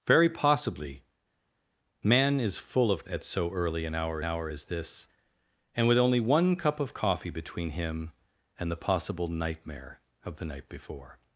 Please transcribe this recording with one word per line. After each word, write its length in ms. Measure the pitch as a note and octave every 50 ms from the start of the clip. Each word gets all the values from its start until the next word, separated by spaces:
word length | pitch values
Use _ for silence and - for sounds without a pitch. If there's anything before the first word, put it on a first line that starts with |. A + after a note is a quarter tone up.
| _
"Very 220 | - C3 D#3 E3+ D#3+
possibly; 720 | E3 - - C#3+ D3 B2 - A2+ F2 D2 D2 C#2 C2+ - _ _ _ _ _ _ _ _ _ _ _ _ _ _ _ _ _ _ _ _ -
man 340 | G#2 A#2+ C3 C3+ C#3 C#3+ C#3
is 200 | A#2+ G2+ - -
full 340 | - - - C3 B2 G#2+
of 120 | G2 D#2+ -
at 160 | - F#2 E2+ -
so 300 | - - F#2+ F2 E2+ F#2
early 320 | F2+ F2 E2+ D#2+ E2 D#2+
an 100 | D#2+ D#2+
hour 260 | E2 E2 E2 D#2+ D#2 D#2
hour 260 | E2 E2 E2 E2 D#2
as 180 | D#2 D2 -
this, 420 | - F2+ E2 D#2+ - - - - _ _ _ _ _ _ _ _ _ _ _ _ _ _
and 140 | A#2+ A#2 A#2+
with 100 | A#2+ B2
only 220 | B2 B2+ B2+ B2
one 360 | A2+ A2+ C#3 D#3+ F3 F#3 F3+
cup 220 | F3+ - D3+ C#3+ -
of 160 | C#3+ B2 -
coffee 360 | - - G2+ F2+ F2 - F2
between 400 | D2+ E2 D#2 - - F2 E2+ E2
him 420 | D2 F2 E2+ E2 D#2+ D#2+ D#2+ D#2 _ _ _ _ _ _ _ _ _ -
and 120 | F2+ E2+
the 60 | E2
possible 500 | - - - F#2+ E2+ - - F#2+ E2+ F2
nightmare 760 | E2+ E2+ D#2+ E2 E2 D#2+ - _ D#2 D2 C2+ C2 C2+ - _ _ _ _ _ _
of 120 | - D#2+
the 80 | - F2+
night 220 | D#2 C#2+ C#2 -
before." 520 | _ C#2+ C#2+ - - D#2 C#2 C2+ - - _ _ _ _